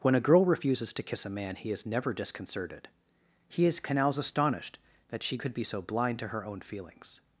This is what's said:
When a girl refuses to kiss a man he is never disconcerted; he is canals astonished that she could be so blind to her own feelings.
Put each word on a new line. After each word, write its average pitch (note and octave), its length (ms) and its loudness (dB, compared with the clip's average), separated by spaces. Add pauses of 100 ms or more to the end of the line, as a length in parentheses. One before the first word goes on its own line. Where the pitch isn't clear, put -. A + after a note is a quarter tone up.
When C3 140 6
a B2 60 6
girl F3 240 8
refuses C3+ 480 2
to G#2+ 100 -2
kiss - 240 -6
a G2 80 -6
man G2 200 -4
he - 160 -6
is G2 140 -4
never A#2+ 260 0
disconcerted; F#2 760 -6 (600)
he E3+ 200 2
is E3+ 120 2
canals C#3 380 2
astonished C#3+ 640 -2 (300)
that A2+ 120 -6
she - 160 -2
could A#2+ 160 -4
be A#2+ 100 -4
so G#2+ 160 -4
blind A#2 400 -2
to A2+ 100 -6
her G#2+ 140 -6
own G2+ 180 -8
feelings. - 600 -14 (200)